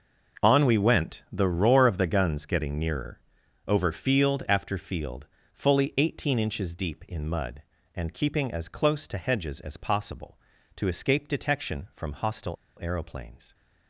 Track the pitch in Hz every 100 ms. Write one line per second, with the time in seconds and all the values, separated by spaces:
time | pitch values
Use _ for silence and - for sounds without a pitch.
0 | _ _ _ - 104 135 143 110 104 110
1 | 82 - _ 95 95 85 107 131 127 95
2 | 87 98 90 76 - 85 73 73 80 73
3 | 57 - _ _ _ _ - 101 85 -
4 | 131 135 139 139 - 101 - 95 - 87
5 | 71 64 - _ _ _ 143 139 139 -
6 | 156 - 147 123 107 - 90 85 90 76
7 | - 85 76 82 62 64 _ _ _ -
8 | 82 - 147 151 135 82 - - 151 151
9 | - 85 - 120 80 67 80 - - 104
10 | - - - _ _ _ _ - 101 -
11 | - 143 - 143 - 143 - 76 - -
12 | 78 71 110 - 90 - _ _ 85 87
13 | 80 69 57 57 - _ _ _